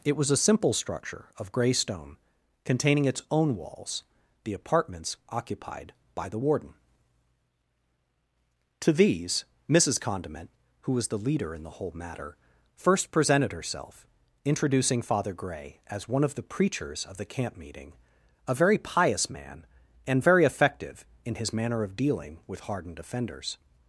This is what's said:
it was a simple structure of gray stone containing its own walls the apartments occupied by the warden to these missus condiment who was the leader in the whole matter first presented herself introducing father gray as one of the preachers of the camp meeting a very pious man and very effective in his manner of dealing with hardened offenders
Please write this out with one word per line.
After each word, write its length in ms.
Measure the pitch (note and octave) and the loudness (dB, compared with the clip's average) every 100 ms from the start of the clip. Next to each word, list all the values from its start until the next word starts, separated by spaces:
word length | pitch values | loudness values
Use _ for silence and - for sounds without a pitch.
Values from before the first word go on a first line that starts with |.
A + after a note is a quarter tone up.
it 140 | D3 C#3+ | 0 0
was 140 | C#3 | 2
a 60 | C#3 | 4
simple 360 | - G#3+ D3+ | 6 4 4
structure 540 | - - E2+ - - - - | 0 -4 -8 -8 -14 -16 -12
of 140 | G2+ | -6
gray 220 | B2+ B2 | 2 2
stone 440 | B2 - F#2 C#2+ - _ _ _ _ | 2 -2 -6 -10 -18 _ _ _ _
containing 400 | - B2+ D3+ D3 | -2 2 4 4
its 160 | C#3 - - | 2 0 0
own 260 | D#3 D#3+ | 2 2
walls 480 | G2+ C#2+ - G2 - _ _ _ _ | 0 -6 -12 -10 -10 _ _ _ _
the 100 | - | -8
apartments 640 | F#2+ - C3 - F2 E2 - - | -8 2 0 2 -8 -10 -12 -6
occupied 640 | A#2 - G#2 - C#2 D2+ _ _ | -6 -6 -8 -8 -12 -14 _ _
by 120 | - F2+ | -8 -6
the 120 | G#2+ | -2
warden 380 | C#3 C3+ D2 - _ _ _ _ _ _ _ _ _ _ _ _ _ _ _ _ _ _ _ _ | 0 0 -2 -20 _ _ _ _ _ _ _ _ _ _ _ _ _ _ _ _ _ _ _ _
to 140 | - | 2
these 500 | D#3 G3+ F2+ F2 - - _ - | 6 4 4 -4 -6 -6 _ 2
missus 300 | E3 D#3 A#2+ | 4 4 0
condiment 520 | - G2 E2 D#2 - _ _ _ | -2 -4 -6 -12 -14 _ _ _
who 120 | - | -2
was 140 | B2+ G#2+ | -2 -2
the 100 | G#2+ | -4
leader 360 | A2+ D3+ F2 | -2 -2 -4
in 100 | D#2+ | -8
the 80 | D#2+ | -12
whole 200 | - F#2+ | -10 -10
matter 440 | E2 E2+ D#2+ C#2+ - _ _ _ | -10 -12 -12 -14 -16 _ _ _
first 380 | _ F3+ F#3+ - | _ 4 4 2
presented 400 | D#3+ D3 C#3 A#2 | 2 6 4 4
herself 560 | F2 - D2 - - _ _ _ _ C#3 | -4 -8 -10 -12 -18 _ _ _ _ -2
introducing 560 | D3+ D3+ C3 B2+ A#2+ | 0 2 2 2 0
father 320 | A2+ G#2+ G2+ | 0 -2 -2
gray 480 | F2+ F#2 D#2 C#2 - - | -6 -10 -10 -12 -18 -10
as 200 | G2+ - | -10 -2
one 160 | C3 | 0
of 120 | C#3+ B2 | 0 -2
the 80 | |
preachers 600 | - - G3 - D2 D2 | -10 0 0 0 -8 -10
of 140 | - F#2 | -10 -10
the 80 | G#2 | -8
camp 320 | - A#2+ - | -4 -6 -6
meeting 340 | D2 D2 C#2 - _ _ _ _ - | -16 -16 -18 -20 _ _ _ _ -6
a 60 | |
very 240 | B2+ F3 G#3+ | 2 4 4
pious 520 | - E3+ F3 G2 - | 2 2 2 2 -4
man 360 | D2 C2+ D2 - _ _ _ - | -6 -14 -18 -20 _ _ _ 0
and 160 | C3 | 4
very 220 | E3 F3+ D3 | 6 8 6
effective 600 | - C#3+ - C#2+ - - _ - | 4 2 2 -12 -12 -20 _ -10
in 100 | G#2+ | -6
his 160 | A2 | -4
manner 320 | A2 A#2 A#2 | -2 -2 -2
of 140 | G2+ F#2+ | -4 -2
dealing 420 | C#3 G#2 D2 D#2+ - | 0 0 -6 -14 -12
with 140 | F#2 | -12
hardened 380 | - G2 E2+ E2 | -8 -8 -8 -14
offenders 580 | D#2+ B2 A#2 C2 - - _ _ | -8 -4 -4 -6 -10 -12 _ _